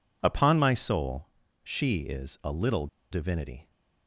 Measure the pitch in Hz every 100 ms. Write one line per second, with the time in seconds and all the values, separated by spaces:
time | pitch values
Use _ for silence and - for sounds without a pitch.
0 | _ _ 87 - 143 160 139 123 - 92
1 | 67 65 - _ _ _ - - 139 92
2 | 69 67 67 - 71 76 107 87 73 _
3 | _ 90 76 85 71 62 - _ _ _